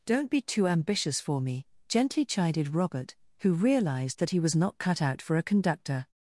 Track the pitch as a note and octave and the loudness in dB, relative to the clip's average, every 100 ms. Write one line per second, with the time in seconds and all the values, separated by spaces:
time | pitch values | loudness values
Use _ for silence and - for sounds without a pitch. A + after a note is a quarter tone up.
0 | - B3 C#4+ C#4+ - - F#3 E3+ D#3 G#3 | 0 0 2 -2 0 0 2 2 0 -2
1 | D#3 C#3 - C#3 C3 B2+ - - - A3+ | -2 -4 -2 -2 -2 -6 -10 -20 -2 0
2 | C4 - C#4+ - E3+ D#3+ C#3+ D#3 F3+ C3 | 2 0 -2 0 0 0 -2 -2 -2 -4
3 | B2+ - - _ G3 E3 A#3 C4+ F3+ C3 | -10 -18 -20 _ 0 2 2 2 0 -2
4 | C3 - E3+ F3+ E3 D#3 F#3 - F3+ E3+ | -4 -2 0 2 2 2 0 0 -2 0
5 | C#3+ C3 - D#3+ - G3+ F3+ D3 - C3 | 0 -2 -2 -2 2 0 2 -2 -4 -6
6 | - _ | -6 _